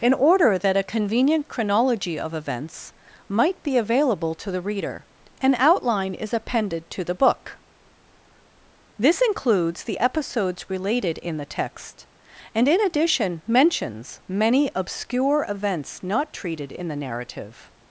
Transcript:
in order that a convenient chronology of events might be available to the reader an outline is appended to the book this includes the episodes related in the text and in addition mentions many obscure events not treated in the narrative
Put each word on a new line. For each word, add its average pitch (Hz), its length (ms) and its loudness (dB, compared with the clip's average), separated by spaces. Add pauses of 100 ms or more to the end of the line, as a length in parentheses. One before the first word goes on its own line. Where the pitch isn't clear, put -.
in 247 140 4
order 302 420 4
that 190 180 2
a 196 80 2
convenient 240 640 2
chronology 208 720 0
of 160 140 -4
events 151 580 -6 (380)
might 262 320 0
be 269 160 0
available 214 560 2
to - 160 -8
the 180 120 -2
reader 175 440 -6 (360)
an 269 180 4
outline 226 560 2
is 208 180 -6
appended 214 560 -2
to - 140 -6
the 180 120 -2
book - 440 2 (1400)
this 262 240 4
includes 202 600 0
the - 160 -6
episodes 214 680 -2
related 190 500 -2
in 160 180 -4
the 147 80 -6
text - 640 -8 (480)
and 240 120 4
in 349 140 4
addition 294 640 0
mentions 220 840 0
many 226 460 2
obscure 262 760 -2
events 196 540 -4
not 208 320 -2
treated 151 380 -6
in 175 160 -6
the 156 80 -4
narrative 120 760 -8 (180)